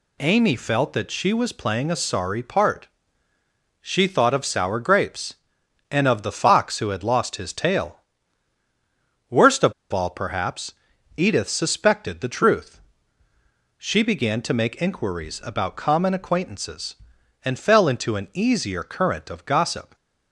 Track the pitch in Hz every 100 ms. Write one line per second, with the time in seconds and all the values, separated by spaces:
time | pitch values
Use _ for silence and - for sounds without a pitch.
0 | _ _ 143 226 226 120 - 113 151 -
1 | 101 - 180 226 240 - 110 110 151 170
2 | - 107 90 107 127 196 202 - - _
3 | _ _ _ _ _ _ _ _ - 175
4 | 190 170 120 135 - 104 92 113 120 190
5 | 110 - - - _ _ _ _ _ 143
6 | 135 113 104 - 120 185 - - 107 95
7 | 107 123 - - 90 - 165 185 80 -
8 | _ _ _ _ _ _ _ _ _ _
9 | _ _ _ 123 254 - 135 - _ 98
10 | 90 - 95 92 98 - - _ _ _
11 | _ - 190 151 - - 165 - 208 202
12 | - 85 123 - 220 85 - - _ _
13 | _ _ _ _ _ _ _ _ - 202
14 | 226 185 110 113 - 123 113 - 180 185
15 | 104 87 78 - - 110 92 - - 156
16 | 190 190 - 175 180 104 - 80 - -
17 | - _ _ _ 131 127 - 214 170 120
18 | - 101 98 175 233 240 104 90 - -
19 | 185 85 - 87 - 147 170 - - _
20 | _ _ _